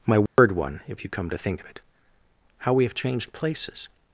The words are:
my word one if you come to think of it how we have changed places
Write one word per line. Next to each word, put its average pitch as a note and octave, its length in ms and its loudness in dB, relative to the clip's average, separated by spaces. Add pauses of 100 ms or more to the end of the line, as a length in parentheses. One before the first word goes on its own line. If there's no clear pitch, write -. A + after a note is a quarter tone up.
my A2 100 6
word G#2+ 360 6
one D#2 340 -4
if - 160 -12
you G2+ 60 -10
come F2+ 200 -6
to F2 80 -6
think - 260 -4
of - 80 -16
it - 140 -20 (800)
how B2 140 0
we C3 100 4
have A#2 120 -2
changed B2+ 360 -4
places - 580 -6 (240)